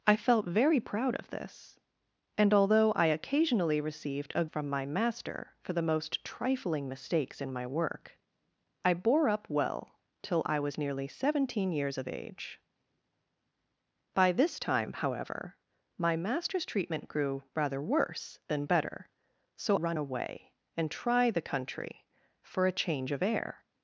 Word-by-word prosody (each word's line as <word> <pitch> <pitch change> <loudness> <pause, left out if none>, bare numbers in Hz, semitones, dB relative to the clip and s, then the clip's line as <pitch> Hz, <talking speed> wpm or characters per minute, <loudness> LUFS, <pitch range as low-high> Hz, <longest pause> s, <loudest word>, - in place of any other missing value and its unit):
I 210 - +9
felt 225 -2 +3
very 255 - +5
proud 235 +3 -1
of - - -8
this, - - -11 0.6
and 210 0 +6
although 215 +2 +7
I 170 - +4
occasionally 175 - +2
received 150 -2 -4
a 170 - +2
from 150 -2 -4
my 140 -1 -1
master 230 +11 -3
for 180 - -4
the 170 -1 0
most 155 -1 0
trifling 180 - -2
mistakes 135 +2 -2
in 135 -1 -4
my 125 0 -4
work, 155 +4 -4 0.7
I 180 - +6
bore 240 - +4
up 210 0 0
well 145 - -2 0.2
till 165 -2 +1
I 150 -1 +1
was 145 +1 -3
nearly 140 -2 -2
seventeen 265 - 0
years 140 -3 -1
of 130 - -5
age. - - -8 1.5
By 185 -1 +6
this 270 - +2
time, - - 0
however, - - -4 0.4
my 170 -1 +3
master's 315 - -1
treatment 170 -6 -3
grew 140 -2 -1
rather 145 -3 -1
worse 285 - -1
than 145 -2 -1
better, - - 0 0.5
so 200 -2 +2
run 170 -3 0
away 135 -5 -5 0.2
and 160 -2 -1
try 245 0 +3
the 170 -7 -1
country, 130 -3 -5 0.4
for 185 0 0
a 185 - +3
change 150 -7 -1
of 140 - -3
air. 215 +4 -1
170 Hz, 150 wpm, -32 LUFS, 145-215 Hz, 1.5 s, I